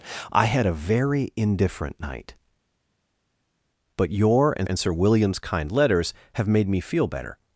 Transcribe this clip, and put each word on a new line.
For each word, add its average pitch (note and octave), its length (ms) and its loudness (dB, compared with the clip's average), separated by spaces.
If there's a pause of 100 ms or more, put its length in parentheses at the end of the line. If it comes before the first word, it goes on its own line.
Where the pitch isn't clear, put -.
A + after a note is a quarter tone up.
(300)
I - 140 4
had A2+ 220 2
a F2+ 60 2
very A#2+ 640 -2
indifferent G2 640 -2
night, C2+ 340 -12 (1600)
but F#2 120 2
your A2+ 460 2
and F#2+ 120 -4
and F#2 120 -2
Sir F#2 140 0
William's G2 480 2
kind D#2+ 320 -4
letters A2 420 2 (200)
have G2+ 140 -2
made G#2+ 200 2
me G2 120 0
feel D3 280 -2
better. C2 300 -10 (180)